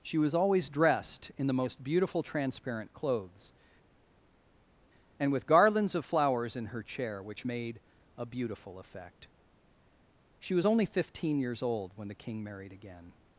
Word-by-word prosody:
She 160 - -4
was 150 0 +3
always 185 0 +3
dressed 155 +2 +2
in 135 - -1
the 135 - +2
most 130 +1 -2
beautiful 170 +3 +1
transparent 130 -7 -5
clothes, 95 -3 -4 1.7
and 140 -1 +2
with 135 -2 -1
garlands 205 +4 +7
of 165 -6 -1
flowers 130 -6 +1
in 120 -3 -5
her 110 0 -8
chair, 100 -1 -6
which 105 +3 -11
made 120 -3 -6 0.4
a 120 - -6
beautiful 115 -6 -8
effect. 95 -1 -17 1.1
She 185 - -4
was 175 +3 +4
only 215 0 +5
fifteen 165 -4 -2
years 120 -3 -3
old 110 -7 -3
when 105 -1 -11
the 105 - -11
King 110 +1 -9
married 100 -2 -12
again. 90 -3 -19
125 Hz, 150 wpm, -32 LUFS, 105-155 Hz, 1.7 s, garlands